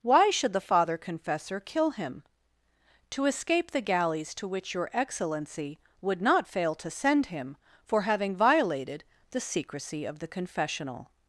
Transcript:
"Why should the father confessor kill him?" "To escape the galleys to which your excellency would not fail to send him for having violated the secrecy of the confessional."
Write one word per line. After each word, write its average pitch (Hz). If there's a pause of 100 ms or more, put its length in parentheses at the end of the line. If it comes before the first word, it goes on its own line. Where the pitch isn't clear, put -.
"Why 320
should 247
the 190
father 170
confessor 165
kill 311
him?" - (880)
"To 277
escape 330
the 277
galleys 170
to 208
which 185
your 175
excellency 156 (220)
would 185
not 294
fail 165
to -
send 277
him 139 (260)
for 214
having 202
violated 180 (280)
the 254
secrecy 147
of 147
the 165
confessional." 147 (160)